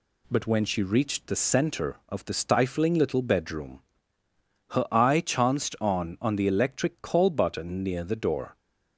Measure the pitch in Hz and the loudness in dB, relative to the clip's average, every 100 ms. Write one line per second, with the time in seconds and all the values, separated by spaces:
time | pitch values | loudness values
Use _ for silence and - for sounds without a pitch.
0 | _ _ _ 117 110 110 104 - 95 113 | _ _ _ -2 2 0 0 -2 2 2
1 | 143 - - 95 - 127 156 - 73 - | 2 -6 -4 -4 2 2 0 -2 -6 -6
2 | _ 98 - 98 - 117 127 - 160 170 | _ -10 -6 -6 0 2 2 0 0 2
3 | 131 127 123 95 78 80 67 65 _ _ | 2 0 2 0 0 -8 -10 -16 _ _
4 | _ _ _ _ _ _ _ - - 113 | _ _ _ _ _ _ _ -2 2 4
5 | 123 156 170 - 123 143 - - 107 92 | 4 4 0 2 2 2 -4 -2 -2 0
6 | 85 87 117 101 98 95 135 - 175 _ | -4 -4 -2 0 2 2 0 -2 -6 _
7 | - 170 190 139 87 - 85 92 95 87 | -2 2 2 2 0 -2 -6 -4 -2 -4
8 | 87 110 98 73 62 - _ _ _ | -4 -2 -2 -2 -6 -16 _ _ _